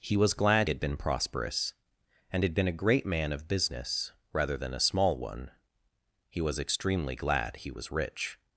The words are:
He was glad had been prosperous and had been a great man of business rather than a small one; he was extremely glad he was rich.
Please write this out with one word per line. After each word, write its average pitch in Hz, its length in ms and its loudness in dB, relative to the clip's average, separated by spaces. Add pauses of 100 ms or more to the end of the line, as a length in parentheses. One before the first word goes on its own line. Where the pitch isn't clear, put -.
He 104 140 2
was 101 160 6
glad 104 360 4
had 71 140 0
been 73 160 -2
prosperous - 720 -4 (580)
and 92 140 0
had 85 100 0
been 92 140 2
a 85 160 -2
great 120 220 4
man 80 260 0
of 73 160 -6
business - 640 -4 (220)
rather 71 240 0
than 65 160 -4
a 65 80 -4
small 95 340 2
one; 62 340 -8 (800)
he 85 140 -4
was 73 180 0
extremely 76 560 0
glad 67 400 0
he - 160 -10
was - 180 -10
rich. - 480 -4 (180)